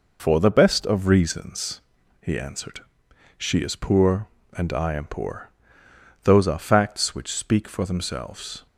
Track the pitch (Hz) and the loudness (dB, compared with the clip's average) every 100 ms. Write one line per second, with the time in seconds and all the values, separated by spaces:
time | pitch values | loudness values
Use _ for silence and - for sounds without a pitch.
0 | _ _ - 80 104 98 185 - - 101 | _ _ 0 4 4 6 4 2 -2 -2
1 | 95 95 82 - - - - - _ _ | 4 4 4 -6 -12 -12 -12 -12 _ _
2 | _ _ - 65 69 - - - _ _ | _ _ -8 -8 -8 -12 -16 -20 _ _
3 | _ _ _ _ - 90 - - - 98 | _ _ _ _ -4 -2 -2 -8 0 4
4 | 92 95 107 _ _ - 85 64 82 76 | 4 0 -8 _ _ -8 -6 -4 -4 -6
5 | 76 - 50 - - _ _ _ _ _ | -8 -10 -10 -10 -18 _ _ _ _ _
6 | _ _ - 101 92 76 - 104 101 - | _ _ 4 4 4 -4 2 2 2 -6
7 | - - - - - 107 - - 90 90 | -8 -8 -10 -12 0 0 0 -8 -4 -4
8 | - 65 53 - - - _ | -6 -10 -12 -14 -16 -16 _